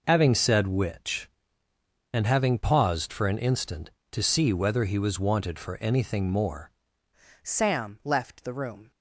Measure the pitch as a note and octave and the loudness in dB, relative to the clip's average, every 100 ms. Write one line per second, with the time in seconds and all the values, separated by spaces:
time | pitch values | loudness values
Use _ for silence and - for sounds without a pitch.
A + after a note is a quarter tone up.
0 | - E3 D3 A#2 - G#2+ G2 F#2+ F#2 - | 4 6 6 4 4 4 2 0 -2 -4
1 | - - - _ _ _ _ _ _ _ | -8 -8 -10 _ _ _ _ _ _ _
2 | _ A#2+ G#2+ C3+ C3 A#2+ - D3+ G2+ E2 | _ -2 2 2 2 0 2 4 4 0
3 | - - G2+ G#2 B2 B2+ - D#2+ D#2 _ | -6 -2 -2 0 0 -2 -4 -10 -12 _
4 | _ - - D#3+ D3 F2 G2 A#2 G#2 G2+ | _ -4 -2 2 2 2 0 0 0 0
5 | G#2 F2+ G2 G#2+ F#2 D#2 - F2+ A2 C3 | -2 -2 0 0 -2 -8 -10 -6 -2 -2
6 | A2 G#2 F#2+ G2 G2+ D2+ - _ _ _ | -2 -2 0 0 -2 -6 -16 _ _ _
7 | _ _ - - - - G#3+ D3+ G#2+ G#2 | _ _ -20 -18 -10 -2 0 0 -6 -10
8 | C#3+ C#3 A#2+ - B2+ B2 C3 G2+ G#2+ _ | -2 -2 -2 -12 -10 -6 -8 -10 -20 _